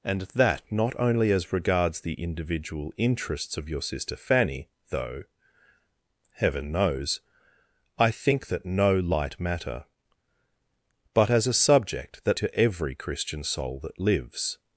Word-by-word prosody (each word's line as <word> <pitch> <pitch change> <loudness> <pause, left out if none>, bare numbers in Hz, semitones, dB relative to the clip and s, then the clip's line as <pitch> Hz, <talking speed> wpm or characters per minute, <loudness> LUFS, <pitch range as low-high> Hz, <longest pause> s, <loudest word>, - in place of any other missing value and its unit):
and 95 0 -2
that 125 -2 +4
not 110 +4 +1
only 115 -3 +3
as 95 -2 0
regards 90 -2 +1
the 85 - -5
individual 80 -2 -6
interests 120 +2 -1
of 80 -1 -7
your 75 -3 -5
sister - - -4
Fanny, 65 0 +1 0.2
though, - - -5 1.1
Heaven 75 +1 -1
knows, 80 -6 0 0.8
I 115 0 +6
think 135 +4 0
that - - -4
no 95 +1 +3
light 85 -6 -1
matter, 85 -1 -5 1.3
but 110 -1 +5
as 120 -1 +4
a 125 - +1
subject 140 -3 +4
that - - +2
to - - -2
every 85 - +1
Christian 75 -1 -5
soul 65 -1 -3
that - - -11
lives. 95 -11 0
90 Hz, 135 wpm, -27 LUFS, 80-110 Hz, 1.3 s, I